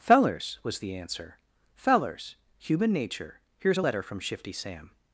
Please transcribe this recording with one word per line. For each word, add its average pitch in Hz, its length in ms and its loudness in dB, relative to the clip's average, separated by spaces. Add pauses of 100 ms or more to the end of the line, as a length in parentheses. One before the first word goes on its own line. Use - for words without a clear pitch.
"Fellers," 226 600 4
was 113 160 -6
the 95 160 -8
answer. 85 420 -12 (380)
"Fellers. 156 600 0 (220)
Human 190 340 0
nature. 113 480 -4 (200)
Here's 190 180 2
a 185 80 0
letter 120 240 0
from 101 160 -10
Shifty - 320 -8
Sam." 85 400 -12 (220)